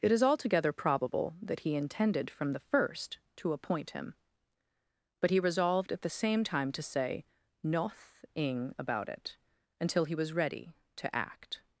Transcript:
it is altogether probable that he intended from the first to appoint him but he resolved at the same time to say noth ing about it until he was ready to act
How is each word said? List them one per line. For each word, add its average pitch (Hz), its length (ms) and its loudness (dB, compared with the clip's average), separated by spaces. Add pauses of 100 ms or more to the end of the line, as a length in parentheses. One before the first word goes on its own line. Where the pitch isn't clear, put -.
it 208 100 4
is 226 120 6
altogether 190 500 4
probable - 640 0
that - 200 -4
he 151 160 0
intended 147 540 0
from 143 240 -2
the 135 60 -4
first - 600 -2 (160)
to 165 180 -2
appoint - 380 -4
him - 240 -8 (1040)
but 175 100 4
he 185 100 6
resolved 180 520 2
at 196 100 -4
the 170 80 -2
same 220 340 2
time 139 280 0
to 156 100 -8
say 131 420 -2 (380)
noth 165 720 -2
ing 131 460 -2
about 120 300 -2
it - 280 -12 (420)
until 170 260 2
he 160 100 -4
was 156 180 -2
ready 165 400 -2 (220)
to - 200 -6
act - 460 -6 (200)